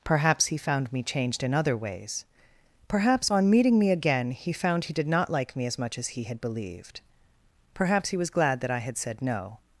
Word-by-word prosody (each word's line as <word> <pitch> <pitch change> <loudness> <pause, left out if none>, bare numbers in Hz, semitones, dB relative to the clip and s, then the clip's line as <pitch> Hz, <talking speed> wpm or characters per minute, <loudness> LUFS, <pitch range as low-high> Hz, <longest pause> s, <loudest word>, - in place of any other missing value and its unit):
Perhaps 155 -1 +4
he 155 - -4
found 140 -4 -2
me 130 -2 -4
changed 125 -1 -2
in 130 0 -1
other 150 -4 +2
ways. 105 -1 -7 0.6
Perhaps 225 +3 +3
on 195 -1 +4
meeting 235 +1 +6
me 205 -2 +4
again 145 -9 +2
he 150 +7 -6
found 170 0 0
he 165 - -7
did 160 -1 -2
not 165 +3 +2
like 130 -2 -3
me 125 -2 -3
as 120 +1 -4
much 120 -2 -5
as 120 - -4
he 120 - -7
had 115 0 -10
believed. 110 -7 -8 0.7
Perhaps 195 +1 +1
he 190 - -3
was 175 -2 -1
glad 150 -6 +2
that 125 0 -3
I 125 - -1
had 120 0 -8
said 115 -1 -5
"No". 110 -4 -5
135 Hz, 215 wpm, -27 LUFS, 120-170 Hz, 0.7 s, meeting